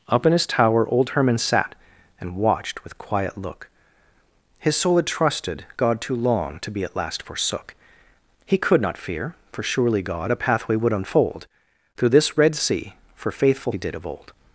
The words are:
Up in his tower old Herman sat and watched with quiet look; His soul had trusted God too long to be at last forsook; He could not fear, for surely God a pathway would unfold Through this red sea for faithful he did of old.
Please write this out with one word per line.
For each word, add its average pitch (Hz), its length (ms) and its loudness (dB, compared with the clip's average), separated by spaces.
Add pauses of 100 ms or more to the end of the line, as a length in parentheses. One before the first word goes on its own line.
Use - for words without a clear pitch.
Up 120 160 2
in 165 80 6
his 170 140 2
tower 113 420 2
old 127 220 2
Herman 127 260 2
sat - 380 0 (440)
and 90 160 -8
watched 101 480 -2
with - 140 -16
quiet 98 400 -4
look; 95 320 -12 (880)
His 151 160 0
soul 175 220 2
had 170 100 2
trusted - 580 -2 (100)
God 117 240 0
too 131 160 -4
long 104 440 0
to - 100 -10
be 101 120 -6
at 87 140 -8
last 85 280 -6
forsook; - 500 -8 (720)
He 190 120 2
could 180 220 4
not 95 180 -2
fear, 95 380 -6 (140)
for - 120 -8
surely 113 400 2
God 87 280 -4
a 120 60 0
pathway 117 400 0
would 113 160 2
unfold 98 540 0 (500)
Through 120 140 2
this 143 280 4
red 156 160 4
sea - 400 -4 (220)
for - 160 -4
faithful 135 400 2
he 101 80 -4
did 87 160 -6
of 95 140 -10
old. - 260 -12 (200)